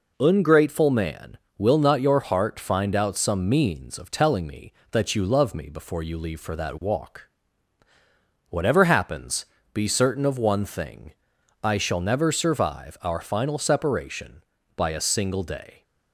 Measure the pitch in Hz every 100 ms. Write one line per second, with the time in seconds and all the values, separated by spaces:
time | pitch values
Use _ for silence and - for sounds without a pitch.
0 | _ _ 147 202 156 156 151 - 151 123
1 | 90 - - - _ - 104 156 143 143
2 | 139 139 - 92 107 - - 95 101 101
3 | 104 92 - 98 92 143 123 71 62 -
4 | 95 - 156 107 78 - - _ _ 113
5 | 107 113 92 135 123 82 71 80 - 85
6 | 82 82 82 78 - 80 78 67 95 98
7 | - - - _ _ _ _ _ _ _
8 | _ _ _ _ _ 87 92 165 175 135
9 | 90 69 62 - - _ _ - 107 -
10 | 127 120 143 127 110 101 101 - 73 55
11 | 60 _ _ _ _ _ 107 104 - 90
12 | 92 131 160 - 170 151 90 67 71 -
13 | 87 82 - 104 139 147 - 147 151 101
14 | 69 - - - _ _ _ - 82 78
15 | - - 95 95 85 78 - - _ _
16 | _